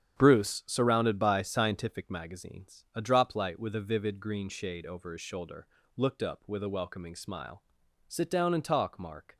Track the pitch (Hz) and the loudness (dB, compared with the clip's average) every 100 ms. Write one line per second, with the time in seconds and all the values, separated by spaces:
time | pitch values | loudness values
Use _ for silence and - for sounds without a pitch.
0 | _ _ 135 120 101 - - - 120 113 | _ _ 10 10 4 -6 -6 2 4 4
1 | 117 104 107 98 95 - 110 101 113 - | 2 4 2 2 0 0 0 0 -4 -8
2 | - 90 82 90 90 90 95 - _ 117 | -8 -10 -8 -14 -14 -16 -18 -20 _ -8
3 | 110 127 127 110 95 85 110 107 101 110 | 4 4 4 0 -4 -4 -6 -6 0 0
4 | 104 98 104 104 98 - 98 87 80 87 | 0 -4 -6 -4 -6 -6 -8 -8 -10 -10
5 | 87 85 - 95 82 76 - _ _ - | -10 -10 -8 -8 -10 -14 -18 _ _ -2
6 | 131 - 98 71 - 101 101 98 87 95 | -2 0 -6 -6 -8 -6 -4 -4 -6 -8
7 | 85 87 - 90 65 92 _ _ _ _ | -12 -12 -10 -10 -10 -14 _ _ _ _
8 | _ - 165 180 175 170 - 147 95 - | _ -6 -2 0 2 0 0 0 0 -6
9 | 87 78 - | -12 -12 -16